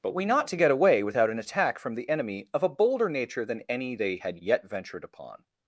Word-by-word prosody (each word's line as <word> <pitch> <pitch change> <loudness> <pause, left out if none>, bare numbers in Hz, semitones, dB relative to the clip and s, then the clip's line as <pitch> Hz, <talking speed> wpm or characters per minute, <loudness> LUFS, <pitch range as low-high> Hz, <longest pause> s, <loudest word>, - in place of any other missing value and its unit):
But - - -5
we 185 +1 -2
not 265 +8 +3
to 185 - -5
get 170 -4 +5
away 135 - +5
without 105 +2 +2
an 110 0 -4
attack 110 - 0
from - - -7
the 120 - -8
enemy 100 -11 -3
of - - -1
a 185 - +4
bolder 235 +5 +2
nature 130 -5 -4
than 110 0 -7
any 125 0 -4
they 95 -6 -3
had 90 -1 -8
yet 85 - 0
ventured - - -10
upon. - - -17
125 Hz, 245 wpm, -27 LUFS, -, -, get